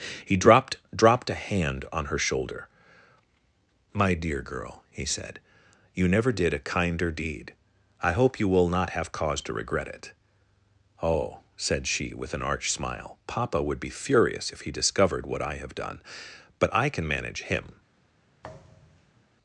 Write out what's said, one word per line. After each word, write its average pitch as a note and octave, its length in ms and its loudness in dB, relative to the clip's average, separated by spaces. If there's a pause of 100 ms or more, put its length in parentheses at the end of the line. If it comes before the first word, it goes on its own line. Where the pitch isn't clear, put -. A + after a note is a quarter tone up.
(240)
He G2+ 100 2
dropped A2 420 8 (180)
dropped A2+ 340 6
a F#2 60 -4
hand D2+ 580 -2
on D#2 120 -2
her D2 120 -2
shoulder. - 500 -4 (1300)
"My G2 220 2
dear D#2+ 260 -4
girl," - 480 -12
he - 160 -8
said. - 340 -6 (540)
"You F2+ 140 2
never A2+ 240 4
did F2 220 0
a C#2+ 140 -6
kinder F2 440 0
deed. D#2+ 420 -8 (480)
I F2 120 2
hope B2+ 260 2
you G#2+ 80 2
will F2+ 220 4
not F2+ 220 0
have E2 200 -6
cause D2 300 -2
to - 120 -8
regret A1+ 340 -4
it." - 260 -16 (880)
"Oh," D#2 380 0 (140)
said C#2+ 320 -2
she A#1 280 -4
with B1+ 180 -8
an C#2+ 80 -4
arch C#2 300 -2
smile. - 560 -6
"Papa A#2 340 -2
would C#2+ 180 -2
be C2 120 -8
furious - 580 2
if - 120 -14
he - 100 -8
discovered C#2+ 560 2
what B1 160 -4
I C#2+ 140 -4
have C2+ 180 -12
done. G1+ 260 -8 (560)
But - 140 2
I A#2+ 180 2
can E2 200 -2
manage B1 340 -4
him." - 320 -4 (1700)